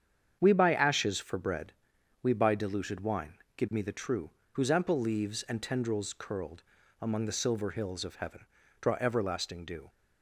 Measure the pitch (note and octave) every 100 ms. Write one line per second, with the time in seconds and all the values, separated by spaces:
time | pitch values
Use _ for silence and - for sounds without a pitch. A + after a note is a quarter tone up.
0 | _ _ _ _ F#3+ F#3+ F3+ D3 C#3+ C#3
1 | G#2 F#2 - F#2+ G2 D#2+ D#2 _ _ _
2 | _ _ B2 A2 A2 G#2 G#2 G2+ F2+ F#2
3 | G#2 G2+ D#2 E2+ _ - A2 A2 G2 -
4 | - A2+ D2+ _ _ - B2+ E3 F3 D#3
5 | A2+ G#2+ G#2 A2 - A#2 - B2+ A#2 G#2
6 | G2+ - - G2 D#2+ F2 _ _ _ _
7 | A2+ A2 A2 - B2+ A2+ G2+ A2+ G2 F2+
8 | F#2 - E2 - - _ _ _ A#2+ A2
9 | B2 A#2 F#2+ F2 - F2 E2+ E2 - _
10 | _ _